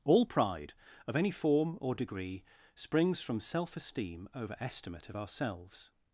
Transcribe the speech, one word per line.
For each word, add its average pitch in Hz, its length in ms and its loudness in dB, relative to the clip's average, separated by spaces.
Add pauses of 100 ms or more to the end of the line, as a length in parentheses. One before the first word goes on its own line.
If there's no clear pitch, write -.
All 208 220 8
pride 92 480 0 (340)
of 117 80 -4
any 185 160 2
form 156 480 4
or 127 140 -2
degree 95 500 -4 (320)
springs 170 460 2
from 117 180 -2
self 165 380 -4
esteem 92 560 -8
over 113 260 -6
estimate 95 500 -8
of 104 80 -8
ourselves. 98 720 -6 (240)